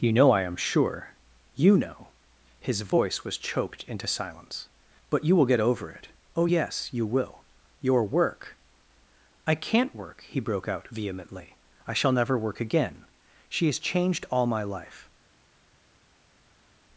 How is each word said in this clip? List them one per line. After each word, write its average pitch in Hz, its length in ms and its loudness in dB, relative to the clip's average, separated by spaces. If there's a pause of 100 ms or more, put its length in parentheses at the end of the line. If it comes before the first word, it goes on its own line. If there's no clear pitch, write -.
"You 117 100 4
know 127 200 8
I 98 100 4
am 90 140 -4
sure - 580 -2 (400)
you 180 240 6
know" - 320 -4 (500)
His 107 220 -4
voice 104 420 0
was 101 140 -8
choked - 460 -6
into 110 240 -8
silence. - 600 -8 (440)
"But 143 120 0
you 165 120 4
will 160 100 6
get 120 140 2
over 110 320 0
it - 160 -18 (280)
oh, 170 120 0
yes, 170 480 -2
you 117 120 -2
will! 110 380 -2 (380)
Your 123 240 2
work" 131 500 -2 (920)
"I 156 80 2
can't 233 380 0
work!" 101 320 -12
he - 140 -4
broke 110 300 -2
out 92 180 -6
vehemently 95 680 -10 (280)
"I 113 100 -6
shall 131 180 2
never 123 260 2
work 107 220 -4
again. 113 460 -2 (420)
She - 160 0
has 147 120 2
changed 180 540 -2
all 123 160 2
my 113 160 0
life. 98 480 -8 (1900)